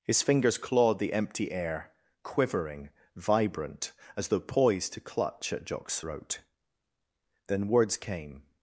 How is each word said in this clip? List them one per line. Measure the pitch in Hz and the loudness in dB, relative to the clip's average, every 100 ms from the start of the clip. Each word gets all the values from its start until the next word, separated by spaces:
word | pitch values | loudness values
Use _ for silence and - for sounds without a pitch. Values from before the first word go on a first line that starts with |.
His | - 113 | 0 0
fingers | - 139 120 - | 4 4 4 2
clawed | - 123 117 98 | 0 4 4 4
the | 98 | 0
empty | 104 104 - 104 | 0 -2 -4 -4
air, | 92 85 78 - _ _ _ | -2 -4 -4 -8 _ _ _
quivering, | - - 131 98 78 73 71 _ _ | -4 0 2 0 -4 -8 -14 _ _
vibrant, | - 87 107 104 80 73 71 - _ - | -8 2 4 4 -2 -10 -8 -12 _ -12
as | - 98 | -8 0
though | 98 | 0
poised | - - 127 95 - | 0 2 4 2 -4
to | - | -10
clutch | - - 92 - - | -8 -4 -4 -4 -6
at | - | -6
Jock's | - - - - | -6 -8 -6 -6
throat. | 80 73 - - _ _ _ _ _ _ _ _ _ _ - | -6 -10 -8 -10 _ _ _ _ _ _ _ _ _ _ -4
Then | 98 101 | -2 4
words | 120 110 - | 4 4 0
came. | - 90 76 69 _ _ | -6 -8 -8 -16 _ _